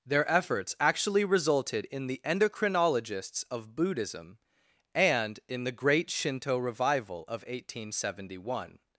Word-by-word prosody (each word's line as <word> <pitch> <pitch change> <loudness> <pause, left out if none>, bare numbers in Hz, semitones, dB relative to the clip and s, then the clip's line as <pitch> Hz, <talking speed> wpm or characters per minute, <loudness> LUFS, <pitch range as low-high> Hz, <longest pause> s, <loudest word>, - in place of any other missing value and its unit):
Their 145 +1 +3
efforts 175 +2 +1
actually 200 +7 +4
resulted 160 -9 +2
in 135 -1 -7
the 130 +1 -5
endocrinologists 170 - +1
of 115 -2 -8
Buddhism, 115 - -3 0.6
and 110 -3 +4
in 125 -1 -5
the 125 - -2
great 145 +7 +3
Shinto 135 -4 -1
revival 125 -6 -1
of 115 0 -7
eighteen 120 -3 -9
seventy 95 -2 -5
one. - - -6
130 Hz, 125 wpm, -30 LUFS, 115-165 Hz, 0.6 s, actually